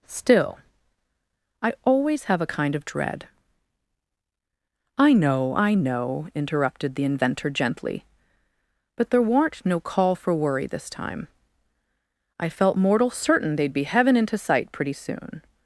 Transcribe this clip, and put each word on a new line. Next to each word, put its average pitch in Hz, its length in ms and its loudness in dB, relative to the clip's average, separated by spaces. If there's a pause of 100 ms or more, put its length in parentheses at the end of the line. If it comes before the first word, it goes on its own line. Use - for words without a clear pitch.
Still, - 520 2 (1000)
I 226 120 0 (100)
always 277 420 2
have 180 160 2
a 160 60 -2
kind 147 280 -2
of 151 100 -6
dread" - 420 -6 (1700)
"I 285 160 6
know, 135 420 2
I 208 180 2
know," 131 600 -2
interrupted 143 600 -2
the 143 80 -2
inventor 135 460 -2
gently. 123 560 -4 (880)
"But 233 140 -4
there 247 120 4
warn't 254 440 0
no 180 140 0
call 185 360 0
for 175 180 -2
worry 147 340 -2
this - 220 -10
time. - 380 -10 (1120)
I 165 100 -4
felt 190 280 2
mortal 208 320 2
certain 269 460 0
they'd 147 180 -2
be 139 100 -2
heavin' 247 340 4
into 220 200 0
sight 143 340 -2
pretty 139 220 -6
soon." - 500 -12 (220)